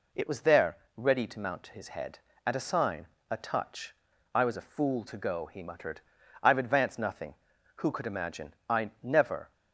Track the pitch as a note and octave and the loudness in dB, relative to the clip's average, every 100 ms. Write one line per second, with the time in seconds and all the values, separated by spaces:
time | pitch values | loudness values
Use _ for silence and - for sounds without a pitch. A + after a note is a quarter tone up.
0 | _ - - C3+ D#3 D3 F2 - _ - | _ -6 -4 0 6 6 6 -2 _ -2
1 | B2+ C3 A2 A2 G2+ F2 - G#2 - D#2+ | 2 2 0 -4 -6 -6 -12 -16 -12 -8
2 | C2 - _ _ - B2+ - F3+ C3 D#2+ | -8 -10 _ _ -2 -2 -2 0 2 -2
3 | E2+ _ _ A2 - B2 - - - _ | -10 _ _ -8 -2 -4 -4 -12 -14 _
4 | _ _ _ A2+ B2 G2+ - - D3 B2+ | _ _ _ 0 0 -2 -10 -2 0 0
5 | G2+ G#2+ G#2 F2 D#2 G2 F2 E2+ E2 D#2 | -6 -6 -4 -4 -6 -12 -12 -10 -10 -10
6 | _ _ - - B2 C3+ B2 C#3 B2 - | _ _ -20 2 4 4 4 2 2 0
7 | G#2+ - D#2 - _ _ _ - D#3+ B2+ | -4 -4 -12 -14 _ _ _ -6 -4 -4
8 | A2+ G2 E2+ - D2+ _ - A#2 G#2+ _ | -6 -4 -6 -8 -14 _ -2 0 0 _
9 | A#2+ D3+ C#3 D2 D#2 _ _ | 2 4 4 -2 -8 _ _